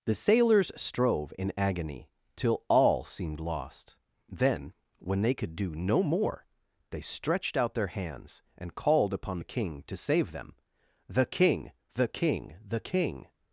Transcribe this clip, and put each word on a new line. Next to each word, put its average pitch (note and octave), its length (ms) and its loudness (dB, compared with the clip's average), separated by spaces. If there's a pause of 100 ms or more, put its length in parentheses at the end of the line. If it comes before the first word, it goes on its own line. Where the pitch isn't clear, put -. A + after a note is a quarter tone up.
The A2 100 2
sailors A3+ 600 4
strove F#2 640 0
in F#2+ 180 -2
agony E2+ 540 -2 (260)
till A2+ 340 0
all A2 360 6
seemed D#2 340 -6
lost. D#2 600 -8 (280)
Then, F#2 460 -2 (240)
when F#2+ 240 0
they A#2+ 140 2
could E2 200 -6
do F2 200 -2
no F#2+ 260 2
more, F#3+ 460 -2 (420)
they D#2 120 -6
stretched - 540 -4
out B2 200 0
their G2+ 180 0
hands D2+ 480 -6 (160)
and F2+ 160 -8
called B2+ 400 2
upon G2 260 -4
the - 140 -6
king E2 380 -4
to F#2+ 80 -6
save C#3 340 0
them, C2+ 240 -12 (540)
the B2 160 2
king, G2 480 2 (220)
the B2 140 2
king, F2 560 -2
the G#2+ 160 -2
king! G#2 460 -4 (260)